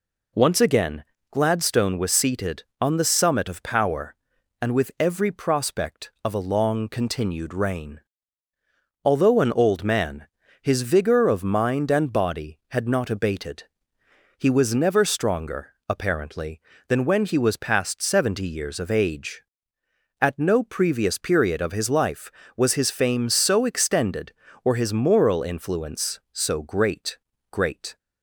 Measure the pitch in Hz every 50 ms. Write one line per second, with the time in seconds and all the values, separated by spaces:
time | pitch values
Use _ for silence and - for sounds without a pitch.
0 | _ _ _ _ _ _ _ 110 123 156 180 - 240 214 139 113 90 78 73 78
1 | - _ _ _ _ _ - 135 151 156 175 175 156 - - 120 101 95 92 85
2 | 92 90 - - - 131 127 - 98 87 78 - _ _ _ _ 120 139 160 160
3 | 160 - - - 180 175 147 113 90 95 90 - _ - - 113 107 92 80 71
4 | 71 - _ _ _ _ _ _ _ _ _ _ 120 120 120 131 131 - _ _
5 | 156 175 175 180 208 208 185 - - 170 156 147 135 - _ - 82 76 _ _
6 | - - _ _ - 110 101 104 92 92 98 104 110 110 110 113 110 107 - 120
7 | 120 117 - - 113 98 85 80 82 78 87 92 101 98 92 85 76 73 73 76
8 | _ _ _ _ _ _ _ _ _ _ _ _ _ _ _ _ _ _ _ _
9 | _ 139 143 139 175 220 247 233 151 120 - 117 120 110 98 90 98 107 113 110
10 | 87 76 71 73 - _ _ _ _ _ _ _ _ 139 135 123 123 120 156 196
11 | 185 226 240 240 233 175 113 92 92 98 101 107 110 120 131 143 147 139 143 151
12 | 156 131 113 110 95 87 80 76 78 78 78 _ _ _ - 123 117 117 127 127
13 | 123 117 113 98 - 104 101 90 - 80 73 - - _ _ _ _ _ _ _
14 | _ _ _ _ _ _ _ _ - 135 127 135 135 110 113 123 156 185 180 214
15 | 208 - - - - 110 92 82 80 73 67 69 - - _ _ _ - 101 -
16 | 107 98 87 78 76 76 - 85 80 78 78 _ _ _ - _ _ _ 127 127
17 | 127 143 190 208 214 185 - 147 120 113 104 - - - 113 101 92 - - _
18 | - - - 196 151 113 92 98 95 87 80 78 73 73 71 - 90 85 110 110
19 | 104 87 78 71 - - - - _ _ _ _ _ _ _ _ _ _ _ _
20 | _ _ _ _ 139 139 - - 147 175 208 247 233 _ - - 185 175 147 120
21 | 107 90 - - - - 180 165 123 92 80 76 87 85 92 107 110 110 135 156
22 | 139 95 73 - - - _ - - - _ - 127 123 - 139 131 - - -
23 | 131 123 123 123 120 120 - - - - 190 220 254 240 - - - - - 170
24 | 120 98 87 82 78 - _ _ _ - - - _ 123 123 117 117 107 107 110
25 | 123 160 208 226 160 113 92 82 65 87 90 80 - - 92 82 80 76 - -
26 | - - - - _ _ _ - - - 87 78 78 - - 95 110 107 85 _
27 | _ - - _ _ _ _ _ _ _ - 101 95 80 71 _ - - - _
28 | _ _ _ _